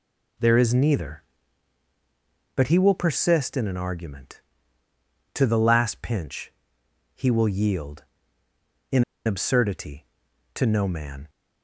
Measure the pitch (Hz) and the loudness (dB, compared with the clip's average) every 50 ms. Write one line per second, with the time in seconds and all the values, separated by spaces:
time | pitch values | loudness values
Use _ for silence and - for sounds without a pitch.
0 | _ _ _ _ _ _ _ _ 113 117 117 120 123 113 120 127 139 156 147 98 | _ _ _ _ _ _ _ _ 2 4 6 6 4 4 4 2 4 4 2 0
1 | 80 71 78 - _ _ _ _ _ _ _ _ _ _ _ _ _ _ _ _ | -2 -6 -10 -14 _ _ _ _ _ _ _ _ _ _ _ _ _ _ _ _
2 | _ _ _ _ _ _ _ _ _ _ _ - 131 - 160 185 185 196 185 - | _ _ _ _ _ _ _ _ _ _ _ -2 2 2 2 4 4 2 2 2
3 | - 170 - - - 175 170 156 131 - - 135 110 101 92 90 90 90 90 85 | -2 -2 -2 0 2 2 2 2 2 -2 -4 -4 -2 -2 -2 -4 -4 -4 -4 -6
4 | 85 76 69 69 65 _ - - _ _ _ _ _ _ _ _ _ _ _ _ | -8 -10 -12 -14 -16 _ -20 -20 _ _ _ _ _ _ _ _ _ _ _ _
5 | _ _ _ _ _ _ _ - 139 113 117 113 110 113 117 117 120 110 - _ | _ _ _ _ _ _ _ 0 0 2 2 2 2 4 2 2 0 -2 -8 _
6 | - - 117 98 80 71 - - - - _ _ _ _ _ _ _ _ _ _ | -8 -6 -6 -6 -6 -8 -12 -14 -16 -18 _ _ _ _ _ _ _ _ _ _
7 | _ _ _ _ - 127 117 113 113 107 95 98 104 104 98 85 73 71 73 - | _ _ _ _ -2 0 2 2 0 0 0 0 0 0 0 -2 -6 -8 -12 -16
8 | _ _ _ _ _ _ _ _ _ _ _ _ _ _ _ _ _ _ - 131 | _ _ _ _ _ _ _ _ _ _ _ _ _ _ _ _ _ _ 0 0
9 | 120 _ _ _ _ 113 98 90 - - 135 123 117 104 90 - - 78 69 69 | 0 _ _ _ _ -4 -4 -4 -4 0 2 2 2 0 -4 -6 -10 -14 -14 -14
10 | _ _ _ _ _ _ _ _ _ _ _ - 131 113 107 107 101 95 87 80 | _ _ _ _ _ _ _ _ _ _ _ -2 0 0 2 0 0 -2 -2 -6
11 | 76 71 69 69 71 - _ _ _ _ _ _ | -6 -8 -10 -12 -14 -16 _ _ _ _ _ _